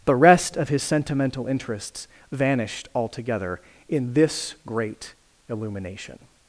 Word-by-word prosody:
The 140 - +5
rest 175 +5 +8
of 160 -6 -1
his 140 -2 +1
sentimental 135 -4 -1
interests 130 -6 -5 0.2
vanished 135 -6 -1
altogether 110 -6 -4 0.3
in 125 -6 -2
this 155 +1 +2
great 110 -1 -6 0.3
illumination. 100 -4 -9
130 Hz, 110 wpm, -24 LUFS, 110-145 Hz, 0.3 s, rest